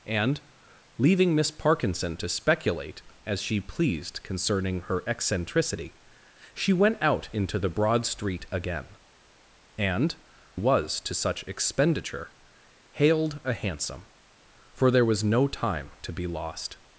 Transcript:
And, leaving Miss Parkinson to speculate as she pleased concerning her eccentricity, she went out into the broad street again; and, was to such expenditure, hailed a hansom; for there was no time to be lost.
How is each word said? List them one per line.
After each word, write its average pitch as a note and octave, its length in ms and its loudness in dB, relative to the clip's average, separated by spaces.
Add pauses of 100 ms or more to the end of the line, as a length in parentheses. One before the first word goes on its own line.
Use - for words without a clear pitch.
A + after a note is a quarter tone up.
And, A2 360 0 (560)
leaving F3 380 6
Miss D3+ 160 2
Parkinson F#2 640 0
to F2 120 -6
speculate F2 720 -2 (240)
as G#2 160 -2
she G#2+ 180 0
pleased F2 640 -2
concerning F#2+ 580 -2
her F2+ 260 -4
eccentricity, F#2+ 880 -2 (580)
she - 180 0
went G3+ 300 4
out C3 300 0
into G2+ 260 0
the F#2 120 0
broad A2 360 2
street F#2+ 440 -4
again; E2+ 460 -6 (800)
and, G#2 400 0 (380)
was G#2+ 460 0
to - 140 -6
such - 320 -2
expenditure, - 840 -2 (600)
hailed D#3 540 2
a B2+ 80 0
hansom; D2+ 540 -4 (680)
for C3 180 4
there B2 140 6
was A2 180 2
no A#2 240 4
time E2+ 440 -4 (120)
to - 80 -8
be F2 160 -6
lost. E2 520 -8 (200)